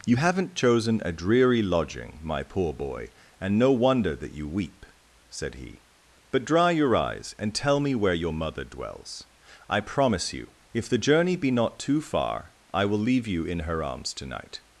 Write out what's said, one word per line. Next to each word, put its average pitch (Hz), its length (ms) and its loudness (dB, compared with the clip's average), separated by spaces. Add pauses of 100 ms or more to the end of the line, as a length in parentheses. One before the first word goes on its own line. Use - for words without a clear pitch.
"You 123 100 6
haven't 180 400 0
chosen 117 500 4
a 87 60 -2
dreary 117 500 4
lodging, 78 600 -2
my 78 180 -4
poor 82 320 -2
boy, 62 380 -8 (280)
and 98 200 0
no 131 120 6
wonder 120 440 2
that 65 180 -12
you 73 140 -8
weep," 82 380 -6 (440)
said 67 260 -10
he. 62 260 -16 (500)
"But 127 140 0
dry 165 260 4
your 147 240 2
eyes 60 420 -2
and 107 160 -4
tell 143 260 2
me 143 140 0
where 101 200 2
your 82 200 -2
mother 78 300 -6
dwells; 58 600 -12 (440)
I 101 100 2
promise 110 540 0
you, 60 180 -12 (220)
if 113 160 -4
the 127 80 2
journey 160 380 4
be 143 160 0
not 120 260 0
too 147 240 0
far, 58 520 -4 (200)
I 101 120 2
will 104 140 2
leave 117 280 0
you 82 180 -2
in 85 140 -4
her 82 240 -4
arms 67 300 -6
tonight." - 480 -12 (200)